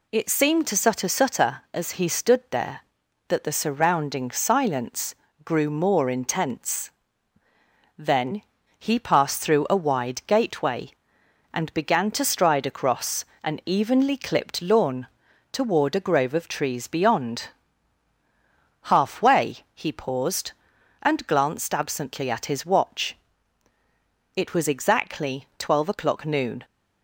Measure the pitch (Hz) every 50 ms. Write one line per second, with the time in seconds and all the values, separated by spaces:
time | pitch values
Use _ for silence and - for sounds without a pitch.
0 | _ _ - 220 - - - - 277 294 320 330 302 - 208 196 - 226 196 -
1 | - 180 - - 262 254 - - 139 117 135 - _ _ - 170 170 - - -
2 | 180 170 - - - - 247 247 _ _ - 123 - - 139 135 _ _ _ _
3 | _ _ _ _ _ _ 175 - - 151 147 - - 160 139 139 160 170 180 165
4 | 151 143 139 135 127 123 - - - - 226 277 277 214 151 131 117 - - -
5 | - - - _ _ _ _ _ _ - 165 156 151 151 151 151 170 196 202 165
6 | 135 127 127 127 127 - - 190 180 139 - - _ - - - - - _ _
7 | _ _ _ _ _ _ _ _ _ _ _ _ _ _ _ _ _ _ _ -
8 | 151 147 143 127 123 131 202 208 _ _ _ _ _ _ _ _ - - 226 240
9 | _ - 180 143 139 139 - - - - 156 147 147 - 196 196 160 147 135 127
10 | 120 127 127 - _ - 208 220 233 - - - - 143 120 117 - - _ _
11 | _ _ _ _ _ _ _ _ _ _ - - 160 151 _ 165 151 - 165 165
12 | 190 214 - - 277 - - - 190 165 151 139 135 139 _ - - 131 120 -
13 | - - - - - _ _ _ - 160 156 - _ - 185 202 214 214 262 262
14 | 269 269 277 - - - 160 - - - - - 175 175 214 226 190 139 127 127
15 | 127 - _ _ _ _ _ _ _ _ - - 269 233 185 156 143 139 - 196
16 | 190 196 170 143 127 123 143 165 - - - - 151 135 123 120 - - - 160
17 | 185 220 233 160 127 117 117 - - - _ _ _ _ _ _ _ _ _ _
18 | _ _ _ _ _ _ _ _ _ _ _ _ _ _ _ _ _ - 190 160
19 | 139 - - - 202 247 277 175 120 113 123 - _ _ _ - - 156 143 -
20 | - - 131 127 127 170 190 - - - - _ _ _ _ _ _ _ _ _
21 | - 285 320 302 - - 160 139 139 151 165 - - - - 147 151 - - -
22 | 151 131 - - 139 127 113 113 - - 147 131 - 165 190 175 - _ _ -
23 | - - - _ _ _ _ _ _ _ _ _ _ _ _ _ _ _ _ _
24 | _ _ _ _ _ _ _ 185 180 - - 175 156 151 143 127 - - 214 247
25 | - - - - 156 135 131 139 - _ _ _ - - 156 147 151 170 202 -
26 | - 151 - - - 156 151 139 131 117 107 123 - _ _ _ _ _ _ _